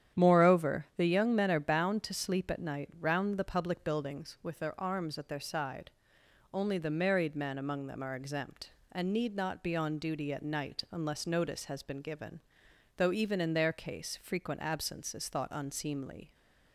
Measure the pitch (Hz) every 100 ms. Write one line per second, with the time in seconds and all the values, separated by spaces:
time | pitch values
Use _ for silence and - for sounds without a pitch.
0 | _ - 180 175 175 180 156 151 - -
1 | 175 185 226 226 196 160 147 156 180 208
2 | - 190 - 185 - - 170 143 143 170
3 | 156 175 202 196 190 185 175 170 - 151
4 | 139 143 156 - 175 151 156 - 185 190
5 | 165 151 147 143 - 160 135 127 - _
6 | _ _ _ _ _ 190 202 190 156 156
7 | 185 190 160 147 143 135 139 143 139 -
8 | 135 131 139 143 131 - - - _ 180
9 | 180 214 240 202 185 - 175 165 156 151
10 | 160 156 143 139 147 147 135 - - 175
11 | 151 147 175 170 165 - - 139 - 139
12 | 147 151 107 160 _ _ - _ _ -
13 | 180 202 214 202 165 160 160 - - 82
14 | - - - 180 - 147 151 156 - -
15 | - - - 147 131 147 139 - 151 139
16 | 131 - - _ _ _ _